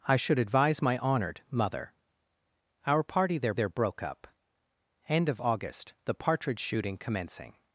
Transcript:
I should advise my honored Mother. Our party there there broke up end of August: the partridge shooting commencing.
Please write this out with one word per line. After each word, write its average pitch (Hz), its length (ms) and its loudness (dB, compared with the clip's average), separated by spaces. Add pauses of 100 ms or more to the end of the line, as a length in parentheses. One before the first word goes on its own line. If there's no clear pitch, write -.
I 139 80 6
should 131 240 2
advise 135 420 2
my 127 160 2
honored 123 440 0 (100)
Mother. 107 420 -2 (920)
Our 147 160 4
party 180 340 0
there 120 160 0
there 104 160 0
broke 101 340 -2
up 73 260 -8 (800)
end 160 220 2
of 110 120 -4
August: - 520 -2 (120)
the 113 80 -2
partridge 151 460 -2
shooting 101 380 -4
commencing. 87 580 -6 (180)